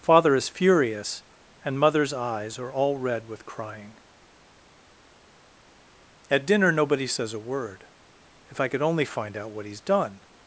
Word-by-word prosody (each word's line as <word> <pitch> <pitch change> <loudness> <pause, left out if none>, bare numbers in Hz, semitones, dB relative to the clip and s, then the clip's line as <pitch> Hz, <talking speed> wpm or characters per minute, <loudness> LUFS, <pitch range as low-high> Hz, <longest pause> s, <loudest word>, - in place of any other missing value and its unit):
Father 165 -3 +7
is 130 - 0
furious 150 - +2 0.4
and 140 -1 -4
Mother's 150 -1 +4
eyes 115 -4 -5
are 125 +1 -9
all 140 +1 +1
red 120 -4 -4
with 110 0 -14
crying. 110 -1 -13 2.3
At 140 0 +2
dinner 190 -4 +5
nobody 145 -3 +1
says 115 -2 -2
a - - -6
word. 115 -4 -8 0.6
If - - -10
I - - +2
could - - -3
only 155 0 +2
find 105 -4 -7
out 105 +1 -9
what 105 -1 -11
he's 105 0 -12
done. 190 - 0
130 Hz, 150 wpm, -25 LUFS, 110-150 Hz, 2.3 s, Father